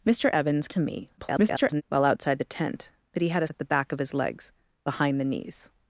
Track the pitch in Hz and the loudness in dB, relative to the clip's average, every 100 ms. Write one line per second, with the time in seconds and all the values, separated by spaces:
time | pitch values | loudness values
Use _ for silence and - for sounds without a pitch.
0 | - 233 - 156 147 147 151 185 151 - | 2 2 2 2 2 0 0 0 -2 -4
1 | - _ - - 214 - 277 151 - 139 | -12 _ -4 2 2 2 0 0 -2 2
2 | 139 - - 139 - - 160 - - _ | 2 2 0 -2 -4 -4 -4 -4 -14 _
3 | _ - 170 175 156 - 180 143 139 139 | _ -4 0 0 -2 -4 0 0 0 -4
4 | 135 135 120 - - _ _ _ - - | -2 -2 -2 -4 -18 _ _ _ -8 0
5 | 143 139 135 127 - - - _ | 0 2 -2 -4 -8 -16 -20 _